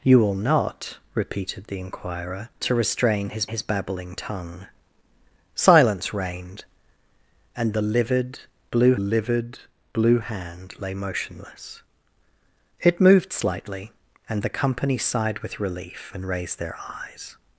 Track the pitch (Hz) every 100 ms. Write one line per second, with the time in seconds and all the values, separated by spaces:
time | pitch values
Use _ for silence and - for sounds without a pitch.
0 | 131 127 104 98 113 151 98 - - -
1 | _ - 101 101 95 - 101 95 92 -
2 | 92 87 87 95 110 _ - 120 107 -
3 | 117 104 101 110 - 113 - 101 95 92
4 | 90 87 - 101 85 87 92 _ _ _
5 | _ _ _ _ _ - - 170 120 98
6 | - 104 92 90 92 101 - _ _ _
7 | _ _ _ _ _ - 117 107 107 117
8 | 117 127 127 127 - _ _ 120 123 120
9 | 101 113 110 120 117 - - _ _ 110
10 | 113 120 113 104 87 85 92 - 95 98
11 | 98 - - 87 87 - - - _ _
12 | _ _ _ _ _ _ _ _ 175 175
13 | 185 190 - - 95 90 - 95 98 _
14 | _ _ - 107 107 - 135 123 139 127
15 | - 120 110 104 107 - 98 90 90 -
16 | - 95 95 90 87 - 85 - - -
17 | - - - - _